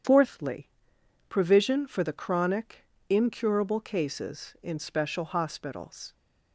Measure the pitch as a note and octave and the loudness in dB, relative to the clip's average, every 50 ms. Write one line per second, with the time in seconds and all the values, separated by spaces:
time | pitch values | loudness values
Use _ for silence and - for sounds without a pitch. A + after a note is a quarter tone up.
0 | - - C4+ C#4 C4+ - - - D3+ C3+ A#2+ - - _ _ _ _ _ _ _ | 6 8 6 6 6 4 0 -8 -8 -6 -6 -8 -12 _ _ _ _ _ _ _
1 | _ _ _ _ _ _ - G3+ F3+ E3+ G3 G3+ G3+ - C4 C#4+ C#4+ C4 - G3 | _ _ _ _ _ _ -2 -2 4 6 6 6 6 4 0 -2 -2 -4 -4 -2
2 | E3 D#3 - - - - F#3 F3 F3 F3+ F#3+ G#3+ A3+ _ - - _ _ _ _ | -2 -2 -4 -6 -4 -2 0 0 2 0 0 -2 -4 _ -20 -20 _ _ _ _
3 | _ _ G3 G#3 A#3 A#3 - - - G#3+ G#3 G#3 G#3 G3 G#3+ A3 - - - F#3 | _ _ 2 2 2 2 -2 -2 -2 0 0 0 0 0 -2 -4 -4 -4 -2 -2
4 | D3+ C#3 - - G2+ F#2 D3 - - - - _ - F3 E3 D3+ - - - D#3 | -2 -2 -4 -6 -8 -8 -8 -12 -16 -20 -20 _ -8 -8 -6 -6 -8 -4 -2 -2
5 | D3+ D3+ - F#3 D#3+ - - F3 E3 D3 - - - C#3+ B2 F2+ E2 - - - | -2 -2 -4 -6 -6 -4 -4 -4 -4 -4 -8 -10 -12 -10 -10 -10 -12 -14 -16 -18
6 | - - _ _ _ _ _ _ _ _ | -18 -18 _ _ _ _ _ _ _ _